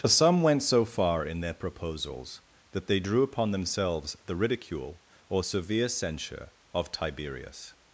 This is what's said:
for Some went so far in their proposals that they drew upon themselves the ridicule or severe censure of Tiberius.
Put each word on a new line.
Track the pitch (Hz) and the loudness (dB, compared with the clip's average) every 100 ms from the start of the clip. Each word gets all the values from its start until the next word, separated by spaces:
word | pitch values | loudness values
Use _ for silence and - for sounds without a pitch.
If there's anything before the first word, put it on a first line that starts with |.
for | 123 | 4
Some | - 160 180 | 6 6 6
went | 160 147 | 6 4
so | - 123 | 4 4
far | 113 - 87 85 | 2 2 2 2
in | 76 82 | -2 -4
their | 85 | -4
proposals | 80 92 - 82 78 73 65 62 - _ _ _ | -4 -8 -6 -8 -6 -8 -8 -12 -16 _ _ _
that | 98 92 | -8 0
they | 98 | 0
drew | 95 117 | 4 2
upon | 135 - 107 | 2 2 0
themselves | 98 90 - 95 80 76 - | 0 -2 0 0 0 -4 -12
the | - | -8
ridicule | 87 113 120 - 80 65 85 _ - _ | -2 0 -2 -4 -8 -8 -12 _ -20 _
or | 95 | -2
severe | 90 101 87 110 120 | 0 -4 0 0 0
censure | - 87 78 - - - _ _ | -2 -4 -6 -8 -12 -14 _ _
of | 87 82 | -4 -4
Tiberius. | - 82 71 73 65 92 - - - _ | -4 -6 -4 -8 -8 -12 -16 -18 -20 _